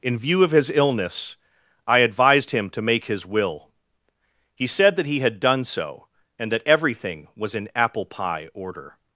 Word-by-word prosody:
In 125 -1 -3
view 170 +11 +2
of 180 - +2
his 150 -3 +3
illness 135 -11 -1 0.5
I 125 - +6
advised 125 +4 +4
him 100 -3 -2
to - - -7
make 115 0 0
his 100 -4 -6
will. 95 -6 -4 0.8
He 125 - -4
said 195 +9 +5
that 185 -3 -2
he 145 0 -2
had 115 -6 -1
done 130 +3 +2
so, 120 - -7 0.3
and 115 -1 -6
that 115 - -2
everything 140 - 0
was 110 -2 -7
in 110 -1 -7
apple 115 -1 -1
pie 80 +1 -7
order." 95 -2 -14
120 Hz, 175 wpm, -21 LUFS, 105-140 Hz, 0.8 s, I